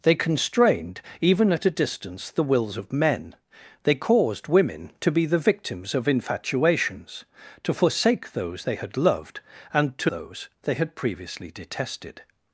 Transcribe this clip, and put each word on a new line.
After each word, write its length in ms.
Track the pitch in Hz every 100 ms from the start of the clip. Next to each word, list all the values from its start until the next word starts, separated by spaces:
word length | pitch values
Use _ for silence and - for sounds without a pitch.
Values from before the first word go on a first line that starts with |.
They 120 | 165
constrained, 840 | 165 165 156 - - 240 101 85 92 - -
even 300 | 170 185 214
at 140 | 170
a 120 | 185 160
distance, 540 | 143 - 92 90 -
the 120 | -
wills 320 | 143 131 110
of 160 | 101 -
men; 440 | 139 156 101 80 - _ - - _
they 100 | -
caused 540 | 151 - 233 131 101 -
women 460 | 175 147 80 85 _
to 120 | 170
be 160 | 156 160
the 100 | 170
victims 560 | 180 202 - 92 95
of 140 | 135 123
infatuations, 1160 | 131 - 98 - 131 160 170 - 92 90 - - - - -
to 120 | -
forsake 580 | - 170 - 226 247 -
those 340 | 120 87 90
they 140 | - 107
had 200 | 98 127
loved, 440 | 165 87 80 - _ - -
and 260 | 151 147 127
to 100 | 170
those 400 | 85 85 92 - _
they 140 | - 123
had 200 | 160 -
previously 560 | 127 90 90 - 85
detested. 680 | - 85 - 131 - 80 - - _ _